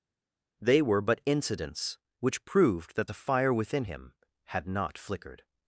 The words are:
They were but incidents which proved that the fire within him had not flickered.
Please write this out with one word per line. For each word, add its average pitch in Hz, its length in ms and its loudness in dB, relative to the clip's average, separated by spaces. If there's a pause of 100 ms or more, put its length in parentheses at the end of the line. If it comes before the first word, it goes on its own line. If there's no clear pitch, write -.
(600)
They 131 220 6
were 104 180 4
but 110 240 0
incidents 101 720 -2 (200)
which - 260 -2
proved 107 520 2
that 107 100 -4
the - 80 -10
fire 131 400 0
within 117 320 -2
him 65 320 -10 (300)
had 85 240 -6
not 95 320 -4
flickered. 82 420 -10 (260)